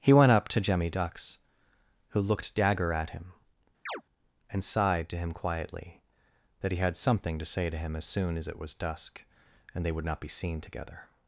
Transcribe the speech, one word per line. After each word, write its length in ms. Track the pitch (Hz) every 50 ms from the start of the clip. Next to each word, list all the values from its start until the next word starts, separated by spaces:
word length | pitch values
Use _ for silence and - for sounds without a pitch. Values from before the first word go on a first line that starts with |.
He 120 | - - 139
went 180 | 143 143 127
up 180 | 117 104 - -
to 100 | - 117
Jemmy 300 | 101 - 95 87 85 85
Ducks, 480 | - 95 90 87 - - - - - - _ _ _ _ _ _ _ _ _ _ _ _ _ _
who 120 | - 107
looked 340 | 98 98 107 - - - -
dagger 360 | - 101 98 101 90 90 85
at 200 | 82 78 80 -
him, 220 | - 85 87 92 - _ _ _ _ _ _ _ _ _ _ - - 370 _ _ _ _ _ _ _ _ _ _
and 140 | - 98 -
sighed 440 | - - 110 101 98 90 85 80 -
to 80 | -
him 140 | 87 87 85
quietly, 720 | 82 - - 87 85 82 82 - - - - 87 - _ _ _ _ _ _ _ _ _ _ _ _ _
"That 100 | - 95
he 60 | 92
had 200 | 85 92 90 87
something 400 | - - 131 117 101 - 85 80
to 80 | 78 80
say 240 | - - 92 90 82
to 80 | 80
him 180 | 80 82 80 78
as 80 | 80 78
soon 320 | - - 104 92 87 82
as 120 | 82 80
it 100 | 85 78
was 160 | 78 78 78 -
dusk, 500 | _ 92 82 80 - - - _ - - _ _ _ _ _ _ _ _ - _
and 100 | 90 82
they 60 | 85
would 120 | 80 80 80
not 160 | 82 78 -
be 80 | -
seen 320 | 76 - - - 87 82 80
together." 480 | - - - - - - - - - _ _ _ _